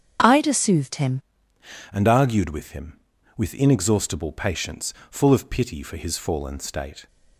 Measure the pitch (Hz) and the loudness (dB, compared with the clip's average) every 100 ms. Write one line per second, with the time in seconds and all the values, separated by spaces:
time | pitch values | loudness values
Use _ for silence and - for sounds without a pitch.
0 | _ - 220 285 302 254 - 165 135 - | _ 2 4 6 2 -2 2 0 0 -4
1 | 135 135 _ _ _ _ - - - 101 | -4 -4 _ _ _ _ -20 -20 -8 0
2 | 104 120 139 110 80 76 - 80 78 - | 4 4 4 2 -2 -6 -12 -14 -14 -18
3 | _ _ _ - 104 - 139 120 87 104 | _ _ _ -6 -6 2 4 4 2 0
4 | - 78 78 - 104 82 - - - - | 0 -6 -6 -4 -6 -4 -8 -10 -12 -14
5 | - - 143 135 - - - 76 69 80 | -18 0 4 4 2 -4 -4 -6 -12 -10
6 | 85 - - 78 69 69 - - 69 - | -8 -6 -4 -4 -6 -10 -10 -10 -10 -14
7 | - _ _ | -20 _ _